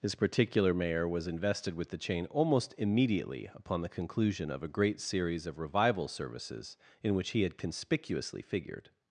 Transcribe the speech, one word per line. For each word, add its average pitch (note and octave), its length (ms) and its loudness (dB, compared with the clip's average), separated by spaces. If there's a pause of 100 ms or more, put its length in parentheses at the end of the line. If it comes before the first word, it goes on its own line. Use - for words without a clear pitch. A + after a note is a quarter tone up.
This G#2 140 0
particular G2+ 580 4
mayor E2+ 340 2
was E2+ 200 -2
invested E2+ 480 -2
with E2 140 -4
the E2+ 80 -6
chain F2 340 -2
almost C#3+ 440 2
immediately G2+ 760 0
upon - 280 -4
the F2 80 -6
conclusion F#2 600 0
of C#2 140 -4
a E2 40 -6
great G2+ 320 2
series E2+ 460 -2
of D#2 140 -8
revival F2+ 480 2
services A#1+ 680 -10 (280)
in G#2+ 100 2
which F#2 180 0
he A2 120 2
had F2 160 -2
conspicuously - 840 -4
figured. - 500 -8 (180)